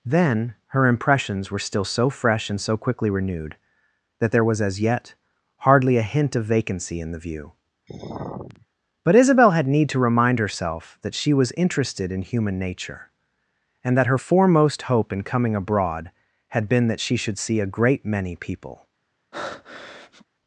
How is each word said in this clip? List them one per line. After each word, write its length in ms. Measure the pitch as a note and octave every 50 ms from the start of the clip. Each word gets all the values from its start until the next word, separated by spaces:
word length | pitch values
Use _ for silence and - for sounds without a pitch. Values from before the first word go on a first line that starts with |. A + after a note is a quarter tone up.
| _
Then 520 | A#2 C#3 E3+ F3+ D3 A2+ A2 A2+ A#2+ G#2+ _ _
her 200 | _ - C3+ C3
impressions 640 | B2+ A#2+ A#2 - D3 C#3 C3 - - G#2 G2 F#2+ -
were 80 | G2 G2+
still 260 | - - - G#2+ F#2+
so 240 | - - - A#2 C#3
fresh 400 | - - - A#2 A2 A2 - -
and 100 | G#2 G2
so 180 | - - A2
quickly 320 | A2 - B2+ B2 - A2+ G#2+
renewed 460 | G2 G2 F#2+ F#2+ F2+ E2 D#2 D2+ - _ _ _ _ _ _ _ _ _ _ _ _ _
that 120 | A#2 A2
there 140 | - A#2+ A2+
was 160 | A2+ A2+ G#2
as 180 | G#2+ G2+ F#2 G2
yet 360 | G#2 A2 A#2+ A#2+ - - - _ _ _ _ _ _ _ _ _
hardly 380 | - C3+ C#3 C#3 B2+ C3 B2+
a 140 | A#2 A2 G2
hint 240 | - D3+ D3 C3 -
of 100 | B2 A2
vacancy 560 | G#2+ A2+ A2+ A2 - G2 F2 - - E2+ E2+
in 100 | E2 D#2+
the 80 | E2+ D#2+
view. 340 | D#2+ F2 D#2 D2+ C#2+ D2+ _ _ _ _ _ _ _ _ - - - - - - - - - - - - - - _ _ _ _ _ _ _ _ _
But 120 | D#3+ F#3
Isabel 360 | A#3 C4 B3+ C4+ A#3+ B3 G#3
had 160 | E3 E3 C#3
need 220 | C3 C#3 D3+ D#3 C3+
to 100 | - C3
remind 400 | B2+ A#2 A#2 A#2+ A#2+ B2 B2+ A2+
herself 580 | G#2+ F#2+ - - F#2 E2+ D#2+ E2 - - - _
that 120 | - G2+ -
she 200 | - - D3+ D3
was 180 | C3+ C3 A#2
interested 600 | - - F3 F3+ - D3 B2+ - - - F#2+ F2
in 100 | F#2 F#2+
human 360 | F#2+ - - A#2 A2 G2+ F#2+
nature 520 | F#2 F#2 F#2 F2+ - - - C#2 C2 - _ _ _ _ _ _ _ _ _ _ _ _ _ _ _ _
and 120 | B2+ B2
that 120 | C3+ B2+
her 100 | A#2+ C3+
foremost 680 | B2+ - - E3+ F#3 F#3+ F#3 E3+ D#3 D3+ D3 - -
hope 300 | - - C3 A2+ G#2 _
in 100 | G2 G2
coming 320 | G2 - - B2 A#2+ A2+ G#2+
abroad 560 | G#2 F#2 F2 G#2 G2+ F#2 E2+ D#2+ E2 D#2+ E2+ _ _ _ _ _ _ _ _
had 200 | - B2 A2 G2
been 200 | B2+ B2 A#2+ A2+
that 120 | G#2+ -
she 160 | - - B2
should 220 | A2+ - A#2 G2+ -
see 220 | - - A2+ A2
a 60 | G2+
great 380 | F#2+ F#2+ - A#2 B2 C#3 - -
many 300 | G#2+ G#2+ G2+ F#2+ F2+ F2
people. 520 | - - - F#2 _ - C2 B1+ _ _ _ _ _ _ _ _ _ _ _ - - - - - - _ - - - - - - - - _ _ - _ _ _ _ _